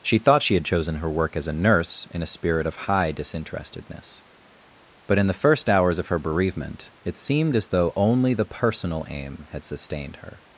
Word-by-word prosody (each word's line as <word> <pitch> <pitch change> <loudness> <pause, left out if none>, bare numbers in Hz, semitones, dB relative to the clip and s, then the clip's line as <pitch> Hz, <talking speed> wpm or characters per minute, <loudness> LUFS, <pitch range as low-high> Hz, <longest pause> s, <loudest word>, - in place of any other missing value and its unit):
She 110 - +3
thought 140 +6 +5
she 105 - +4
had 85 -5 0
chosen 85 -2 -1
her 80 +1 -4
work 80 +1 -2
as - - -3
a 80 - -4
nurse 85 +2 +2
in 85 -1 -6
a - - -6
spirit 80 -1 0
of 80 - -6
high 95 -5 +2
disinterestedness; 80 +1 -7 0.8
but 100 - +3
in 100 - +3
the 95 - +1
first 140 - +3
hours 90 -4 +4
of - - -5
her - - -1
bereavement 90 +4 -4
it - - -5
seemed 150 +2 +1
as 110 -3 +1
though 90 -2 +1
only 125 +6 +3
the 110 -3 -1
personal 95 -10 -2
aim 70 -1 -11
had - - -10
sustained 70 -2 -5
her. - - -18
90 Hz, 200 wpm, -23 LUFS, 80-110 Hz, 0.8 s, thought